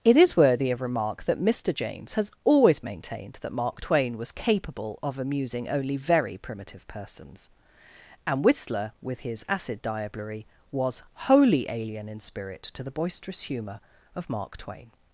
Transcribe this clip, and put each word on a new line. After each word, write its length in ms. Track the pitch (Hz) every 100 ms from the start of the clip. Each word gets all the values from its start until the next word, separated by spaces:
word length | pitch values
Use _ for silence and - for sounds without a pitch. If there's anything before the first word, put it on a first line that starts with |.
It 140 | 226 247
is 180 | 349
worthy 360 | - 139 123 135
of 100 | 120
remark 420 | 127 120 107 -
that 140 | - -
Mister 340 | 190 240 -
James 420 | - 110 104 -
has 180 | - 202 _
always 380 | - 294 226 151
maintained 560 | 110 92 - 107 101 -
that 100 | -
Mark 280 | 123 120 -
Twain 380 | - 156 127 113
was 140 | 117
capable 680 | - - 208 - 123 107 -
of 160 | 143 131
amusing 500 | 131 143 127 123 120
only 300 | 143 135 139
very 400 | 139 165 107 95
primitive 500 | - 104 101 95 -
persons; 640 | 107 98 - - 92 - _ _ _ - - - - -
and 160 | 135
Whistler, 500 | 185 285 - 107 107 _
with 180 | 127 127
his 240 | 123 113 -
acid 360 | 98 - 107
diablerie, 640 | 113 110 104 107 107 107 110 _ _
was 300 | 135 131 - - - -
wholly 400 | 269 269 147 -
alien 400 | 117 110 107 104
in 100 | 107
spirit 440 | - - 98 90 -
to 100 | -
the 80 | 131
boisterous 520 | 143 175 - - -
humour 380 | - 127 107 101 _ _ _ -
of 140 | -
Mark 260 | 110 95 -
Twain. 360 | - 101 117 _ _